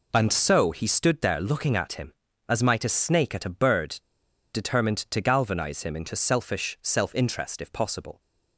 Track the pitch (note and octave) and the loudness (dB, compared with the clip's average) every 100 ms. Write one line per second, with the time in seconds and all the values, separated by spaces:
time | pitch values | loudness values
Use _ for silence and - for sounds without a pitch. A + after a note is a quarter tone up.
0 | _ A#2 A2 - - F#3+ F2+ - G#2+ - | _ 2 4 2 4 4 4 0 -2 2
1 | E3+ D#3 G2 D#2 G2 D3 D3+ G#2 D#2+ - | 2 2 0 0 -2 0 0 0 -2 -8
2 | C#2+ _ _ _ - A2 B2 A2+ A#2+ - | -12 _ _ _ -2 2 2 2 0 -2
3 | - E3 C3+ G2 G2 F2 C3 G2 D2+ - | 2 2 2 -2 -6 0 2 2 -2 -10
4 | _ _ _ _ _ A2 - B2+ A2 G#2+ | _ _ _ _ _ -6 0 0 2 -2
5 | - A2 G#2 C3+ A2+ F2 D2+ C#2+ E2 D#2 | -2 -2 2 2 2 -2 -4 -6 -6 -6
6 | E2+ G2+ - B2+ - G2+ - - - A#2+ | -6 -6 -2 -2 -2 -6 -6 -8 -4 -2
7 | G2 - B2 - - - - - A2 - | 0 0 0 -2 -8 -8 -10 -4 -4 -4
8 | - - _ _ _ | -10 -18 _ _ _